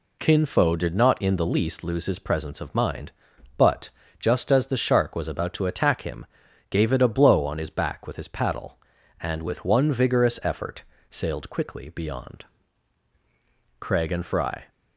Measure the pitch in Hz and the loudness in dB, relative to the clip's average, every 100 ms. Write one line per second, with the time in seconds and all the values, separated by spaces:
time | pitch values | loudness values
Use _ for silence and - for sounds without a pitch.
0 | _ _ - 156 156 - 85 85 85 90 | _ _ 2 4 4 2 2 2 0 2
1 | 127 - 98 92 85 143 82 - 85 85 | 2 4 0 0 0 0 -2 -4 -4 -4
2 | 90 87 - 80 73 - 78 110 113 71 | -4 -6 -2 -2 -2 -10 -4 -2 -2 -4
3 | - _ _ _ - - 117 - - _ | -12 _ _ _ -20 4 4 4 -14 _
4 | _ _ 113 123 - 135 120 123 - 120 | _ _ 0 0 2 2 2 -2 2 2
5 | 78 - 78 - 87 - 92 - 147 - | 2 -4 -4 -4 -4 -2 -4 0 0 0
6 | - - - _ _ _ _ 98 110 127 | -6 -10 -16 _ _ _ _ 2 2 4
7 | 123 110 139 90 71 78 80 - 76 - | 2 6 6 6 2 -4 -4 -2 -4 -6
8 | - - 92 - 117 60 - _ _ _ | -12 -10 -12 -4 -2 -2 -10 _ _ _
9 | _ _ 85 80 82 87 92 113 151 120 | _ _ -6 -4 -6 -6 0 2 2 2
10 | 123 123 123 - 85 - - - - _ | 2 4 2 0 -4 -4 -8 -10 -20 _
11 | _ - 85 76 - - 156 - 73 - | _ -6 -4 -4 -6 -6 -6 -8 -10 -6
12 | 78 65 - - - _ _ _ _ _ | -6 -6 -10 -20 -20 _ _ _ _ _
13 | _ _ _ _ _ _ _ _ - 92 | _ _ _ _ _ _ _ _ -2 0
14 | 80 87 87 90 67 - - _ _ | 0 -4 -2 -2 -2 -6 -16 _ _